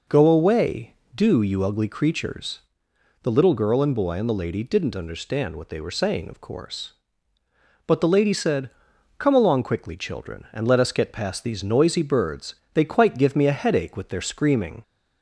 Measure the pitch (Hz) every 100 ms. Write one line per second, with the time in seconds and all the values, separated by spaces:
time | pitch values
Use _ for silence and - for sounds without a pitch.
0 | _ 147 156 165 175 233 151 - 117 _
1 | _ - 220 147 101 98 95 104 107 -
2 | 147 165 - - - - _ _ _ _
3 | _ _ 127 117 185 120 104 123 147 117
4 | 90 85 117 104 85 95 113 208 151 98
5 | 82 82 - 135 107 78 - 78 78 -
6 | 196 139 - - - - - - - _
7 | _ _ _ _ _ _ _ _ - 160
8 | 165 196 214 190 165 139 131 _ _ _
9 | _ _ 285 269 208 131 120 113 - 82
10 | - 67 - 53 - - 110 127 123 -
11 | 117 - 98 - 123 104 98 117 165 180
12 | 143 135 82 71 - - _ - 151 -
13 | 226 127 135 147 143 139 240 127 85 -
14 | - 92 - - 147 131 82 - - _
15 | _ _